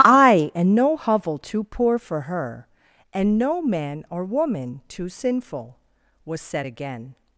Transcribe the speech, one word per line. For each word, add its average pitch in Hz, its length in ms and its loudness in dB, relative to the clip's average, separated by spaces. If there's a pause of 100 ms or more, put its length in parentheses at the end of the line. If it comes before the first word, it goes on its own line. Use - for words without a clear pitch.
"Ay, 233 520 6
and 175 180 4
no 269 240 2
hovel 208 400 -2
too 214 260 -6
poor 233 360 0
for 160 220 -6
her, 131 460 -8 (460)
and 202 240 2
no 294 240 0
man 156 480 -4
or 175 160 -8
woman 190 640 -4
too 180 220 -10
sinful," 180 680 -6 (480)
was 160 160 -8
said 143 260 -8
again. 131 500 -12 (220)